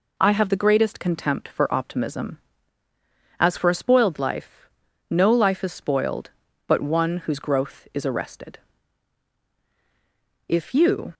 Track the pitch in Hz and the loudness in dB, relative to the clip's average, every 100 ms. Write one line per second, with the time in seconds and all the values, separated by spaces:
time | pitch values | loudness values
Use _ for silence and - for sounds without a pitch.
0 | _ _ 202 208 196 196 208 214 220 - | _ _ 0 2 0 2 2 2 2 -2
1 | 180 165 147 139 - - 143 135 - 131 | -4 -2 -2 -4 -6 -2 0 0 -4 -6
2 | 120 120 139 160 _ _ _ _ _ _ | -4 -6 -10 -12 _ _ _ _ _ _
3 | _ _ _ _ 175 - 175 175 - 254 | _ _ _ _ 0 2 0 0 4 4
4 | 214 151 135 - - _ _ _ _ _ | 4 0 -4 -4 -10 _ _ _ _ _
5 | _ 170 202 240 202 190 185 - - 135 | _ 2 4 4 2 0 -6 -6 -2 -2
6 | 131 - - _ _ _ _ - 143 165 | -2 -6 -10 _ _ _ _ 0 2 0
7 | 165 175 - 139 - 139 139 - - - | 0 -2 -4 -6 -2 -2 -2 -10 -10 -6
8 | 139 117 - - - - _ _ _ _ | -4 -4 -8 -14 -18 -18 _ _ _ _
9 | _ _ _ _ _ _ _ _ _ _ | _ _ _ _ _ _ _ _ _ _
10 | _ _ _ _ - 170 - 269 330 139 | _ _ _ _ -4 -4 0 2 2 2
11 | - | -6